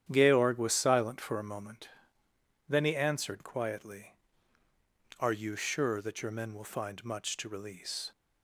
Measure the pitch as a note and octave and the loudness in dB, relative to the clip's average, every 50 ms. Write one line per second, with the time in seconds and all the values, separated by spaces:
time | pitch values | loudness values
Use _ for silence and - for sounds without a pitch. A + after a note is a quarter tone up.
0 | _ - C3 C3+ C#3 C#3 C#3 B2 B2 B2 A#2+ A#2+ A#2 A2 - - - C3+ B2+ B2 | _ 2 6 8 8 10 8 8 6 4 2 0 0 2 2 2 4 6 4 4
1 | A2+ - B2 - - - A#2+ G#2+ G#2 G#2 G#2 G#2 G2+ G#2 A2 _ - - - - | 4 0 -6 -10 -8 -6 -6 -6 -6 -8 -10 -10 -12 -14 -16 _ -20 -20 -20 -20
2 | _ _ _ _ _ _ _ _ _ _ _ _ _ - C#3+ D3 D3 D3+ D#3 C#3 | _ _ _ _ _ _ _ _ _ _ _ _ _ 0 2 2 4 2 2 2
3 | C#3+ D3+ D3 C#3 - - G#2 - - - - B2+ A#2 A2 G#2+ G#2 - A2 G2+ G2+ | 0 0 0 -2 -4 -6 -8 -10 -12 -8 -4 -2 -2 -2 -4 -6 -10 -14 -14 -14
4 | G#2+ - _ _ _ _ _ _ _ _ _ _ _ _ _ _ _ _ _ _ | -16 -20 _ _ _ _ _ _ _ _ _ _ _ _ _ _ _ _ _ _
5 | _ _ - - C3 A#2+ A2+ G#2 A2 G#2+ G#2 - - - - - C#3+ B2 A2 G2+ | _ _ -6 -2 0 0 0 0 -4 -6 -6 -4 -4 -4 -2 0 0 0 0 -2
6 | G2+ A2 G#2 - - A2 A2 A2 A2+ A2+ G#2+ G#2 G#2+ - - C3 G#2+ G2+ G2+ F#2+ | -4 -6 -8 -6 -8 -6 -6 -6 -8 -8 -10 -12 -14 -8 -8 -6 -6 -6 -10 -10
7 | A2+ A#2 A2 G#2 - - - - - A2 G#2+ G2 G#2 G#2 G2 F2 - - - - | -8 -8 -8 -6 -6 -6 -6 -6 -8 -10 -10 -10 -10 -12 -14 -12 -10 -8 -8 -8
8 | - - _ _ _ _ _ _ | -8 -10 _ _ _ _ _ _